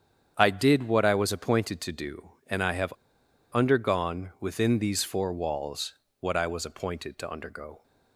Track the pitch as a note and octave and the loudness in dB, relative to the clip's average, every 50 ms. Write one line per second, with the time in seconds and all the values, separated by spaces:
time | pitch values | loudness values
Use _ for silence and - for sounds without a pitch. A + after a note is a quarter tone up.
0 | _ _ _ _ _ _ _ - G#2+ G#2 F#2+ F#2+ C3 C3+ C#3+ C3+ B2 A2+ A2+ A2 | _ _ _ _ _ _ _ 4 4 4 6 4 4 4 4 4 2 2 2 4
1 | G#2 G#2 G2+ G2 G#2 G2 G#2 F#2 - - A#2+ A2+ G#2+ - G2+ E2+ - - D#2+ - | 4 4 4 4 2 0 -2 -4 0 2 2 2 2 0 -6 -6 -6 -8 -6 -6
2 | D2 C#2+ D2 D#2 - - _ _ _ - G2 F#2+ F#2+ F#2 F2 F#2 F#2+ F2+ - _ | -8 -8 -8 -12 -16 -20 _ _ _ -6 -2 0 0 0 0 0 -2 -4 -4 _
3 | _ _ _ _ _ _ _ _ _ _ - A#2+ B2+ B2+ C3+ B2 A2 G#2+ F#2+ F2+ | _ _ _ _ _ _ _ _ _ _ 2 2 4 4 4 2 2 0 0 0
4 | F2 E2+ E2+ F2+ F#2 F#2 - _ F#2+ F#2 - - A2+ A#2 A#2+ A2 G#2+ G#2 G2 F2+ | 0 -2 -4 -6 -8 -10 -12 _ -8 -6 -2 0 2 2 2 2 2 0 0 -2
5 | - - - F#2+ F#2+ F#2 F2 F2 E2+ D#2+ D2+ C#2 C#2+ D2 C#2+ - - - - _ | -4 -2 -2 -2 -2 -2 -2 -4 -2 -2 -2 -4 -4 -8 -8 -8 -10 -10 -10 _
6 | _ _ _ _ - F#2 F2 F2 E2+ E2+ E2+ E2+ - F2 - - - F2+ F2+ D#2+ | _ _ _ _ -4 -2 0 0 0 -2 -4 -6 -8 -10 -8 -6 -4 -4 -4 -6
7 | - D2+ C#2 - - - - D#2+ - - - D2 D2 D2+ D2+ - _ _ _ _ | -8 -12 -10 -10 -8 -8 -8 -10 -10 -12 -12 -12 -14 -14 -14 -18 _ _ _ _
8 | _ _ _ | _ _ _